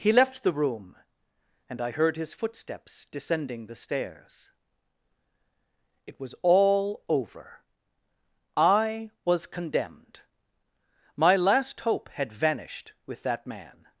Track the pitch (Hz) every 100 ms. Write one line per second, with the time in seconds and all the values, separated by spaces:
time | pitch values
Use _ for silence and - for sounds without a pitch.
0 | 208 226 262 - 196 147 147 110 92 -
1 | _ _ _ _ _ _ _ 120 120 131
2 | 160 160 160 - 226 - - 101 - -
3 | - 147 - 160 139 117 110 117 - 139
4 | 104 78 - - - _ _ _ _ _
5 | _ _ _ _ _ _ _ _ _ _
6 | - - 131 - 175 190 196 202 202 208
7 | - 147 107 78 69 - _ _ _ _
8 | _ _ _ _ _ - 165 208 220 220
9 | 220 _ 175 175 - - 170 135 95 76
10 | _ - _ _ _ _ _ _ _ _
11 | _ - 160 190 180 247 262 - 233 185
12 | - - 127 107 156 135 87 - - _
13 | - 117 127 117 127 107 82 - 87 _